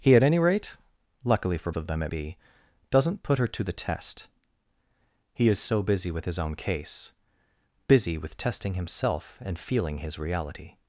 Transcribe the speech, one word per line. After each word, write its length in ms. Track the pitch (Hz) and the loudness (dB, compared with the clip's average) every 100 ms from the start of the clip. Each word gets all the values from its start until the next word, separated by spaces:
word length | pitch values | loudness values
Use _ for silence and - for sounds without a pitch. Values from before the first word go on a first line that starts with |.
He 140 | 139 | 8
at 80 | 123 | 8
any 160 | 135 170 | 8 4
rate, 340 | 170 208 - - _ _ _ _ | 2 0 -4 -20 _ _ _ _
luckily 360 | 120 110 92 87 | 0 0 2 -2
for 120 | 85 | -4
of 120 | 82 80 | -6 -4
them 160 | 80 | -4
it 80 | 78 | -4
be, 320 | 78 76 - _ _ _ _ _ | -6 -8 -12 _ _ _ _ _
doesn't 320 | 135 147 202 | 2 2 -4
put 160 | - 135 | -2 0
her 80 | 120 | 0
to 160 | - | -2
the 120 | 95 | -6
test: 520 | - - 82 - - - _ _ _ _ _ _ _ _ _ _ | -4 -6 -4 -6 -8 -12 _ _ _ _ _ _ _ _ _ _
he 160 | - 113 | 2 4
is 100 | 101 | 4
so 220 | - 107 | 2 2
busy 280 | 98 98 90 | 2 0 0
with 140 | 82 | -4
his 140 | 90 87 | -4 -4
own 160 | 80 | -4
case, 580 | 76 - 82 73 - - _ _ _ _ _ _ _ - | -4 -4 -4 -2 -4 -6 _ _ _ _ _ _ _ 4
busy 300 | 135 87 80 | 4 4 -2
with 220 | 78 - | -8 -6
testing 360 | 120 - 98 | -4 -4 -4
himself 640 | 92 87 - 127 78 - - | -4 -2 0 0 -2 -6 -10
and 160 | - 87 | -8 -6
feeling 400 | - 123 82 73 | -2 -2 -2 -4
his 200 | 76 76 | -8 -6
reality. 580 | 78 87 76 - 76 _ | -4 -4 -6 -10 -18 _